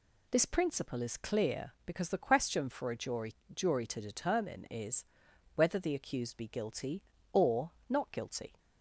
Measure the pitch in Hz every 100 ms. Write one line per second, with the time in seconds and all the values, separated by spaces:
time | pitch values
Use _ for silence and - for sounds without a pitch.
0 | _ _ _ 254 - - 359 - - 123
1 | 120 - - 214 160 113 - _ - 175
2 | 175 185 - 277 - 175 135 - 127 120
3 | 135 120 110 - _ - 185 131 113 120
4 | 104 - 175 226 202 85 - 113 107 -
5 | - _ _ _ - - 165 196 170 139
6 | - 131 120 - 113 123 110 - 131 185
7 | _ _ _ 202 147 117 160 _ - 269
8 | - - 104 - - - _ _